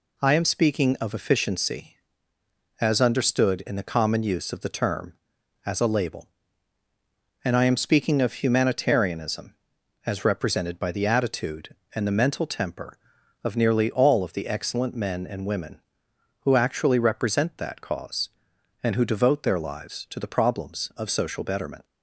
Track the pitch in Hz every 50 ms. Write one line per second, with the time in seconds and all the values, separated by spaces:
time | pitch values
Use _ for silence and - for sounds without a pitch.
0 | _ _ _ _ - 135 143 165 170 - - - 160 151 143 - 139 127 131 -
1 | 117 104 - 104 - - 135 - - 113 95 - - - 117 - - - _ _
2 | _ _ _ _ _ _ _ _ _ _ _ _ _ _ _ _ 117 110 110 104
3 | 127 120 117 127 - - - - 113 98 95 87 90 - 104 98 98 - - 123
4 | 110 107 113 113 110 107 92 87 - - - 95 - - - - - 101 82 -
5 | - 87 - _ _ _ _ _ _ _ _ _ _ 104 95 - 120 113 107 104
6 | 92 82 - 82 - _ _ _ _ _ _ _ _ _ _ _ _ _ _ _
7 | _ _ _ _ _ _ _ _ _ 131 120 123 127 127 127 - - - 156 147
8 | - - 151 139 131 117 - - - 127 120 127 131 131 123 - - 127 139 127
9 | 104 92 85 82 80 78 - - - - _ _ _ _ _ _ _ _ _ _
10 | _ 117 104 - - 113 98 - - 110 - 101 87 87 87 - 92 90 87 101
11 | 101 104 113 127 123 113 - - - 80 78 78 - - - _ _ _ - 110
12 | 104 101 101 104 120 139 - - 165 - - - 104 87 - - - - - _
13 | _ _ _ _ _ _ _ _ - 117 101 117 113 113 113 110 110 113 - 127
14 | 131 147 131 104 92 85 - - - - 107 104 - - - 120 127 123 123 120
15 | 107 98 90 90 92 - 101 95 98 101 104 95 80 78 - - _ _ _ _
16 | _ _ _ _ _ _ _ _ _ 135 135 123 117 127 - - - 139 127 123
17 | 117 113 107 _ - 110 - 143 156 170 _ - - - - - - - 76 65
18 | - - - - - - _ _ _ _ _ _ _ _ _ _ - 120 104 117
19 | 120 - 117 98 123 127 147 147 - 123 98 87 78 73 73 73 - - - -
20 | - _ - - - - - - 113 120 117 - 78 76 - - - - _ -
21 | 110 101 - - 92 78 - - 85 87 95 98 90 73 71 - - _ _ _